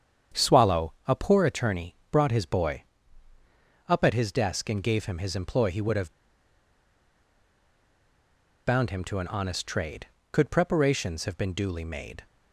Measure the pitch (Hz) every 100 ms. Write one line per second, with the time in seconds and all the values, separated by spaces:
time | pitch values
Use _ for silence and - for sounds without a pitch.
0 | _ _ _ - - 143 110 85 82 -
1 | - - - 202 160 - 113 90 85 _
2 | _ 151 143 117 90 95 80 65 _ _
3 | _ - - - _ _ _ _ - 175
4 | 160 104 107 - 98 - - 104 117 110
5 | - 87 98 92 90 131 107 90 107 104
6 | 90 _ _ _ _ _ _ _ _ _
7 | _ _ _ _ _ _ _ _ _ _
8 | _ _ _ _ _ _ - 127 120 95
9 | 87 98 87 107 95 87 - 107 80 110
10 | - _ _ - 143 - 175 170 139 139
11 | 95 80 - 87 101 90 98 82 82 78
12 | 60 - - _ _